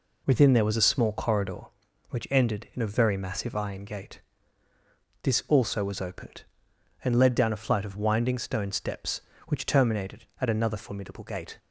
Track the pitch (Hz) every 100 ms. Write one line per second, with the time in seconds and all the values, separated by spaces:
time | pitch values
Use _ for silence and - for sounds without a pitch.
0 | _ _ - 123 143 123 107 110 - -
1 | 110 107 - 107 98 92 - _ _ _
2 | _ 120 - 139 120 104 - - 110 101
3 | 113 98 95 95 120 107 104 98 101 104
4 | 101 - _ _ _ _ _ _ _ _
5 | _ _ - - - 143 117 - 98 101
6 | 90 - - - - _ _ _ _ _
7 | 127 120 127 123 113 107 - 110 98 95
8 | 107 110 120 123 - 110 101 - - -
9 | - - _ - - 147 - 143 120 107
10 | 95 104 - _ 120 110 113 107 - 101
11 | 95 - 104 101 80 - _